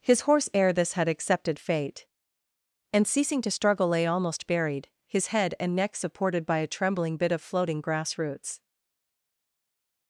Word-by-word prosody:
His 245 -2 +5
horse 295 -1 +4
ere 190 -2 +5
this 175 -1 +1
had 165 -3 +1
accepted 165 -1 -1
fate, 150 -5 -3 0.9
and 210 0 +5
ceasing 285 0 +1
to 210 -3 -3
struggle 200 -3 +3
lay 170 0 +2
almost 170 -1 -1
buried, 160 -6 -1 0.2
his 195 -2 0
head 205 -6 0
and 180 0 -1
neck 195 +3 -1
supported 180 -1 -2
by 165 -2 +1
a 155 - -2
trembling 175 -3 -1
bit 175 +1 +1
of 160 - -3
floating 170 -4 -2
grass 160 +1 -2
roots. 150 -4 -6
175 Hz, 160 wpm, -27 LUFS, 160-195 Hz, 0.9 s, His